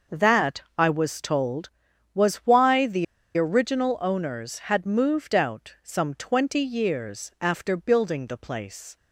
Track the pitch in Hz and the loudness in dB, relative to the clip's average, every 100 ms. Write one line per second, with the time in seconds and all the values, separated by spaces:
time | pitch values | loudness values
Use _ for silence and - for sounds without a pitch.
0 | _ 160 208 226 143 - _ - 165 151 | _ 2 4 4 0 -4 _ 0 2 2
1 | 156 - - 147 127 135 180 _ _ _ | -2 -4 -2 0 0 -4 -10 _ _ _
2 | _ 190 208 - - 240 254 262 269 185 | _ 0 2 2 4 6 6 4 0 -2
3 | 170 _ _ 170 160 220 240 262 254 247 | -4 _ _ -2 2 2 0 -2 -2 -2
4 | 185 190 156 120 117 - - 202 196 214 | -2 -2 -4 -6 -10 -14 -2 -2 0 0
5 | 277 302 - 196 135 110 - - - - | 0 -2 0 0 0 -6 -16 -20 -6 -4
6 | 151 139 - 247 277 285 269 233 214 139 | -2 -4 -2 0 0 -2 -4 -2 -2 -2
7 | 113 104 - _ 175 170 - 185 - 233 | -6 -12 -16 _ -2 -2 -4 -4 2 2
8 | 202 151 127 123 - 120 101 - - - | 2 -4 -6 -10 -6 -8 -8 -14 -18 -20
9 | _ | _